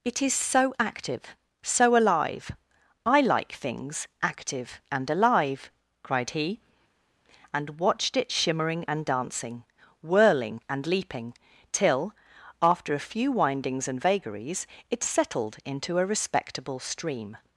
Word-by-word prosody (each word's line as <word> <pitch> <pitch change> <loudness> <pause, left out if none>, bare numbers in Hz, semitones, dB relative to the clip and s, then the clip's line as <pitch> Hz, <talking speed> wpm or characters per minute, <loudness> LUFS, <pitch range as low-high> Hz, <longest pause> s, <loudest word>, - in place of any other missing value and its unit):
"It 245 -1 -2
is 270 -2 +2
so 260 0 +3
active, - - -2 0.4
so 245 -1 +5
alive! 225 -3 +3 0.5
I 290 +1 +7
like - - +2
things - - -6 0.2
active 125 -5 -4
and 135 -2 -2
alive!" 160 - +3 0.3
cried 125 -3 -2
he, 160 +9 -3 0.9
and 145 +1 -5
watched 215 +7 +1
it 255 - 0
shimmering 165 0 +1
and 150 +1 -3
dancing, 125 -3 -4 0.4
whirling 160 - +4
and 140 +1 -4
leaping, 140 -10 -3 0.4
till, - - +2 0.5
after 170 -3 +3
a 145 - -5
few 255 +5 -1
windings 135 - 0
and 130 -1 -5
vagaries, 175 - -1 0.2
it - - -2
settled 290 - 0
into 140 +6 -4
a 180 - +3
respectable 185 -9 -2
stream. 125 -7 -7
155 Hz, 125 wpm, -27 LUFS, 130-210 Hz, 0.9 s, I